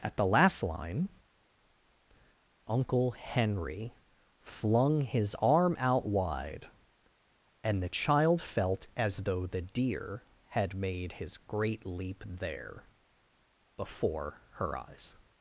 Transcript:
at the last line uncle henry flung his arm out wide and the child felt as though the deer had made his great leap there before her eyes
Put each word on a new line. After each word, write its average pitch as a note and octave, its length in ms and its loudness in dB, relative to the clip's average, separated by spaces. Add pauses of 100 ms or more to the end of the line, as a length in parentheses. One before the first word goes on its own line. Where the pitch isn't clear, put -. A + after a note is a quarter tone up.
at - 140 -4
the G#2 80 4
last C3 380 6
line F2 460 -2 (1600)
uncle B2+ 440 2
henry G#2 840 -2 (460)
flung C3 640 2
his A2 400 0
arm E3 380 6
out B2+ 300 2
wide D#2+ 600 -2 (960)
and G2+ 200 0
the F2 60 -4
child D#3 520 4
felt F#2+ 460 0 (100)
as A2 220 0
though F#2 280 -2
the F2+ 160 -4
deer G#2+ 600 -4 (280)
had G2 240 0
made F2+ 400 -4
his - 240 -10
great G#2+ 480 -4
leap F#2 400 -6
there E2 600 -8 (920)
before D#2 640 -4 (140)
her C#2+ 220 -4
eyes - 400 -12 (240)